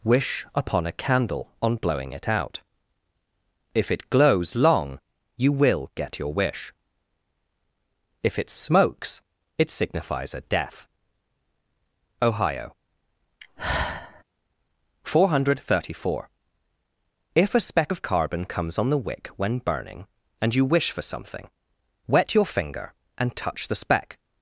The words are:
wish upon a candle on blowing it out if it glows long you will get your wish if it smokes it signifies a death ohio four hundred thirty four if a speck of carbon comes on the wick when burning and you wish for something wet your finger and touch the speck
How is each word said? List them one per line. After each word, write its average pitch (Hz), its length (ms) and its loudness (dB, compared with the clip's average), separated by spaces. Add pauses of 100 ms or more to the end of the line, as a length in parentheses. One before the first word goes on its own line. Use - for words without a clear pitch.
wish 120 520 2
upon 90 320 0
a 85 40 -4
candle 120 580 0 (120)
on 117 140 2
blowing 69 360 -2
it - 160 -8
out 107 340 -2 (1120)
if 107 160 2
it - 180 -2
glows 123 460 4
long 110 440 2 (380)
you 131 140 2
will 120 420 2
get - 240 -8
your 73 160 -4
wish 90 400 -4 (1500)
if - 160 0
it 78 100 -6
smokes - 720 2 (380)
it 160 100 2
signifies 76 640 -2
a 65 80 -8
death - 460 -4 (1300)
ohio 92 540 -2 (2250)
four 180 260 4
hundred 139 300 2
thirty - 380 -2
four 78 320 -4 (1040)
if 196 200 4
a 233 60 4
speck - 320 0
of 180 120 -6
carbon 85 420 0
comes 82 340 -2
on 113 120 0
the 143 140 0
wick 71 320 -8
when 110 240 -2
burning 73 460 -6 (360)
and 113 140 0
you 131 80 4
wish 151 260 2
for - 120 -6
something - 460 -6 (600)
wet 147 260 2
your 208 120 4
finger 78 480 -6 (240)
and 123 180 0
touch - 320 -4
the 104 80 -2
speck - 420 -2 (240)